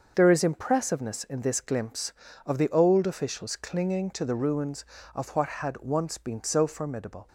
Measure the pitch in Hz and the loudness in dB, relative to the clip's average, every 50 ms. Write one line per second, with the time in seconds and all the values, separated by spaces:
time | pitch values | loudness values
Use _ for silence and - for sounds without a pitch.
0 | _ _ _ - 180 180 175 160 - 165 156 _ - - 254 262 - - 175 139 | _ _ _ 6 8 8 8 6 4 0 0 _ 0 0 0 0 2 -2 -4 -4
1 | 127 113 104 - - - 135 127 120 131 123 - _ - 135 123 113 113 - - | -4 -8 -8 -8 -10 -8 -8 -2 -2 -2 -2 -2 _ -2 -2 -2 -2 -4 -8 -10
2 | - - _ _ - - - - - - 139 131 151 - - 160 170 180 185 190 | -10 -10 _ _ -20 -20 -20 -12 -6 -4 0 0 0 2 6 6 6 6 6 4
3 | 185 190 170 - 147 131 - - - 117 - - - - - 175 180 185 190 190 | 2 0 -2 -4 -6 -6 -6 -10 -8 -10 -10 -10 -10 -6 -4 -2 -2 0 -2 -2
4 | 190 190 - - 165 123 123 117 131 147 147 147 147 143 143 - - _ - - | -4 -6 -4 -4 -2 -2 -2 0 0 0 0 0 -2 -4 -6 -10 -14 _ -20 -20
5 | - - - 131 131 - - 160 147 - - - - 139 131 - - 123 143 160 | -20 -10 -8 -8 -8 -2 -2 -2 -2 -2 -4 -6 -6 -6 -6 -6 -4 -2 -2 0
6 | 165 160 - - _ 127 113 110 - - - 156 156 156 - - 156 151 131 113 | 0 -2 -8 -10 _ -8 -8 -6 -6 0 2 2 2 2 0 -8 -8 -6 -6 -8
7 | 101 98 - 95 - _ | -8 -10 -14 -14 -18 _